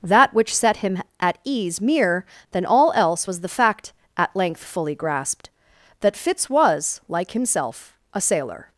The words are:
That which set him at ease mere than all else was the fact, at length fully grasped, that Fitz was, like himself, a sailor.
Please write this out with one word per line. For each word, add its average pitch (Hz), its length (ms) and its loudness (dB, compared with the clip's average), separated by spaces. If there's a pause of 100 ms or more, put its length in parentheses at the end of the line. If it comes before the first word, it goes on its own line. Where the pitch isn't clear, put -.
That 214 300 4
which 220 220 0
set 214 220 2
him 185 240 -4 (180)
at 233 260 0
ease 208 340 -4
mere 202 460 2 (260)
than 185 140 -2
all 285 300 4
else 170 340 0
was 175 140 -6
the 180 80 -8
fact, - 440 0 (240)
at - 180 -2
length 180 280 -2
fully 151 320 -6
grasped, 143 540 -6 (520)
that 202 160 2
Fitz - 320 -4
was, 233 600 0
like 170 240 -4
himself, 160 640 -4 (180)
a 202 80 -4
sailor. 135 460 -2 (100)